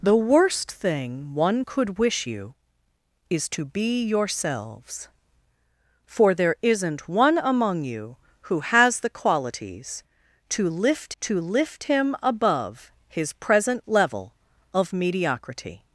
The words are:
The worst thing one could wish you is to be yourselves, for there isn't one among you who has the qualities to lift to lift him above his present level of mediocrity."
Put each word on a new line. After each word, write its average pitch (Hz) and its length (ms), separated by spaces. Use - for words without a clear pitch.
The 202 120
worst 277 560
thing 143 640
one 190 280
could 202 360
wish 233 260
you 110 300
is 160 200
to 160 160
be 226 380
yourselves, 143 1040
for 196 260
there 170 300
isn't 185 440
one 254 300
among 233 460
you 117 340
who 165 120
has 233 400
the 214 100
qualities 123 920
to 185 220
lift 220 500
to 185 220
lift 220 420
him 277 400
above 170 680
his 160 240
present 226 520
level 139 480
of 185 200
mediocrity." 175 920